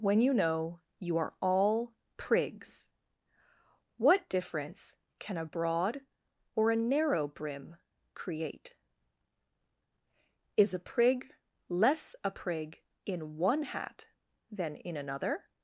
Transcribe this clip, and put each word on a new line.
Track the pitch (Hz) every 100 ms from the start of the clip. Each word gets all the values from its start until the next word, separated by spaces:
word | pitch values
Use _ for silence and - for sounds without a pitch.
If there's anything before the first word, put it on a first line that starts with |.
When | 202 208
you | 254
know | 254 165 160 165 170 _ _
you | 175 165
are | 160 _
all | 185 185 208 220 240 _ _ -
PRIGS, | - 208 151 - - - - _ _ _ _ _ _ _ _ _ _ -
what | 254 370 -
difference | 185 - 156 143 - - - _ _
can | - 180
a |
broad | 160 170 165 165 190 269 _ _ _ _ _ -
or | 220
a | 226
narrow | 233 285 311 175 147
brim | - 151 139 139 165 _ _ _
create? | - - 160 160 - - _ _ _ _ _ _ _ _ _ _ _ _ _ _ _ _ _ _ -
Is | 196
a | 180
prig | - - 240 254 - - _ _ _
less | 175 220 311 - -
a | 196
prig | 190 - 160 156 - _ _
in | - 180 156 156
one | 180 302
hat | 294 - - - - _ _ _ _
than | 196 160 151
in | 175 156
another? | 143 139 196 330 _ _